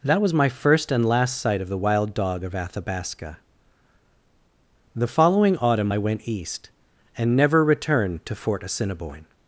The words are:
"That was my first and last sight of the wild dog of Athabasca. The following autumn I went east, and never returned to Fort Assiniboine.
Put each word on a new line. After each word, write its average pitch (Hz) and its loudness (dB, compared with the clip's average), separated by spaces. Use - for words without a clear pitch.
"That 156 2
was 196 0
my 143 2
first 147 2
and 117 2
last 123 0
sight 104 0
of 92 -6
the 98 -4
wild 104 0
dog 92 -2
of 92 -8
Athabasca. 90 -8
The 117 -2
following 190 4
autumn 110 2
I 104 0
went 107 -2
east, 101 -8
and 117 2
never 147 4
returned 135 0
to 110 -6
Fort 101 -4
Assiniboine. 82 -6